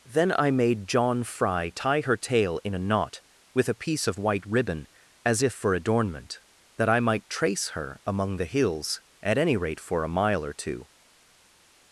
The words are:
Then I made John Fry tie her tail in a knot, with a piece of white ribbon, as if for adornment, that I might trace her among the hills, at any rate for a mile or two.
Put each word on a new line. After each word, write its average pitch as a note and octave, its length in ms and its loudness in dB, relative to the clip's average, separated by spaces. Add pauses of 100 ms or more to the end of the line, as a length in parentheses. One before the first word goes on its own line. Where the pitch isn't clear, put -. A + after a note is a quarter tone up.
Then E3+ 300 2
I C#3+ 160 4
made A#2+ 380 2
John B2 360 2
Fry F2+ 480 -2
tie C#3+ 300 -2
her C3 160 2
tail G2+ 460 2
in G2+ 100 -4
a F2+ 60 -2
knot, F#2+ 420 0 (320)
with B2+ 140 4
a A#2+ 80 0
piece - 320 -4
of F#2+ 120 -4
white G2+ 280 0
ribbon, G2+ 400 0 (380)
as A#2+ 180 2
if B2+ 100 2
for G2+ 200 0
adornment, F#2 680 -2 (360)
that A2 120 2
I A#2 120 4
might A2 280 0
trace - 400 -2
her C2+ 380 -8
among G2 300 -2
the F2 80 -2
hills, F2 560 -2 (200)
at G#2+ 160 0
any C#3 200 2
rate E2 240 -2
for E2+ 220 -2
a D#2+ 60 -2
mile F#2 360 0
or D2 80 -8
two. B1+ 360 -8 (1040)